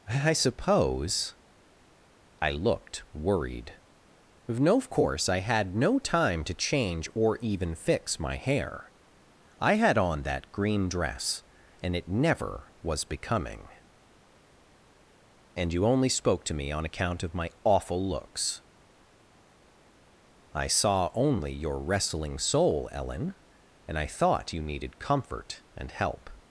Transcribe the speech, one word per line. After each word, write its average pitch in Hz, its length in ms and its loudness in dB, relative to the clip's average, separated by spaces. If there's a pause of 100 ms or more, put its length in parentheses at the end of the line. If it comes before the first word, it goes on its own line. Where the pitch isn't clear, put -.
I 139 260 2
suppose 107 1000 2 (1040)
I 78 100 0
looked 82 520 -2 (100)
worried; 76 680 -2 (680)
no 143 300 4
of 262 120 -2
course, 78 400 2
I 92 100 2
had 95 360 0
no 180 240 4
time 113 460 2
to - 100 -4
change 92 580 -2
or 110 240 2
even 92 380 -2
fix - 440 -2
my 67 160 -2
hair; - 560 -4 (680)
I 165 160 4
had 214 240 4
on 82 240 2
that 67 280 -4
green 101 380 0
dress, 85 540 -4 (400)
and 90 120 0
it 87 120 -2
never 107 760 -2
was 78 220 -2
becoming. - 680 -4 (1900)
And 87 160 0
you 87 140 2
only 131 240 4
spoke - 360 0
to - 100 -2
me 71 160 -4
on 76 120 -2
account 87 380 -2
of 82 140 -6
my 85 160 -4 (120)
awful 95 460 2
looks?'' - 540 -6 (1900)
I 71 140 -2
saw 95 460 2
only 107 400 2
your 71 260 -4
wrestling 76 600 -2
soul, 101 520 2
Ellen, 69 440 -6 (520)
and 78 120 -4
I 76 80 -2
thought - 440 0
you 80 120 -4
needed 71 340 -6
comfort - 640 -4 (160)
and 65 140 -10
help.' - 400 -4 (200)